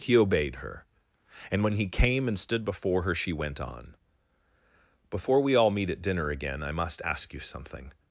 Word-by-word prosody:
He 120 -3 +6
obeyed 75 - +3
her 65 - -12 0.6
and 95 +2 +1
when 105 0 +2
he 105 0 0
came 125 +7 +2
and 110 -4 -1
stood 110 +4 0
before 95 -2 -1
her 90 -1 0
she 85 +1 0
went 75 -2 -5
on. - - -11 1.2
"Before 130 +8 +3
we 140 -1 +3
all 115 -3 +7
meet 100 -2 -1
at - - -7
dinner 90 -6 -1
again, 75 0 -5
I 70 - -4
must 85 +1 -1
ask - - -1
you - - -11
something. - - -11
95 Hz, 190 wpm, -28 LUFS, 75-110 Hz, 1.2 s, all